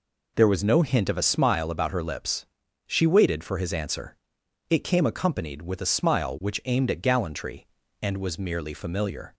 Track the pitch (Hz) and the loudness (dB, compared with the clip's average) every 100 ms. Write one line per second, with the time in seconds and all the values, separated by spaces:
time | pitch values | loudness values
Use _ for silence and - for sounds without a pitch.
0 | _ _ _ - 110 95 104 147 160 123 | _ _ _ 4 4 6 4 4 4 2
1 | 98 87 - - 131 82 80 82 80 90 | 2 0 0 2 2 2 -2 -2 -2 -2
2 | 82 67 - - - _ _ _ _ - | -4 -6 -6 -8 -10 _ _ _ _ 2
3 | 165 190 196 78 - 90 90 85 76 - | 4 6 4 2 -2 -4 -2 -2 -4 -6
4 | - _ _ _ _ _ _ 170 - 180 | -8 _ _ _ _ _ _ -2 2 2
5 | 135 - 185 131 78 71 82 92 95 - | 2 0 -2 -2 -6 -8 -6 -4 -2 0
6 | 170 113 69 69 98 - - 123 131 82 | 2 2 0 -2 -4 -4 -2 0 0 0
7 | 127 127 90 76 69 60 _ _ _ _ | 2 2 0 -6 -8 -10 _ _ _ _
8 | 101 98 95 85 92 85 76 73 87 92 | -4 -2 -4 -4 -2 -2 -4 -8 -6 -2
9 | 104 71 - | -4 -6 -12